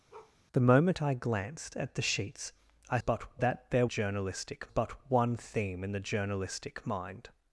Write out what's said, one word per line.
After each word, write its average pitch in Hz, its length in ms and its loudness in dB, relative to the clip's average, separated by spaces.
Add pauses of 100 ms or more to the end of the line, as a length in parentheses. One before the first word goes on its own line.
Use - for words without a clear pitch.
(520)
The 123 160 6
moment 151 320 8
I 143 140 0
glanced 117 600 -4
at 160 180 -6
the - 80 -4
sheets - 520 -4 (360)
I 123 80 0
but - 440 -2
that - 340 -2
there 123 160 4
journalistic 101 880 -4
but - 440 -4
one 120 240 4
theme 95 480 -4
in 98 80 -2
the 101 80 -2
journalistic 98 880 -4
mind. 95 420 -6 (220)